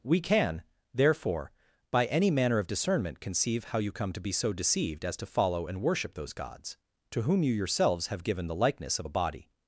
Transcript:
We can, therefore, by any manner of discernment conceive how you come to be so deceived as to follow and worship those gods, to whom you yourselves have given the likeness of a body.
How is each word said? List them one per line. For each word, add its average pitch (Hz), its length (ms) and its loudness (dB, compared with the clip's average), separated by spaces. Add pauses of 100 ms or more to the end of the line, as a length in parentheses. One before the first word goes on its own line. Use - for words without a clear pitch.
We 165 180 2
can, 117 420 2 (300)
therefore, 117 580 2 (400)
by 123 140 4
any 175 260 2
manner 123 260 4
of 101 100 0
discernment 107 520 -2
conceive 113 460 -2
how - 140 -2
you 104 120 -2
come 95 220 -4
to 92 80 -6
be 95 100 -4
so 107 220 -2
deceived 90 500 -2
as 90 140 -4
to - 80 -8
follow 87 420 0
and 92 140 -4
worship 135 340 -2
those - 180 -8
gods, 62 440 -12 (340)
to 117 120 -2
whom 170 200 2
you 131 100 2
yourselves 101 540 0
have 90 160 -6
given 90 240 -2
the 82 80 -4
likeness 98 420 0
of 82 100 -6
a 76 40 -8
body. 80 400 -2 (180)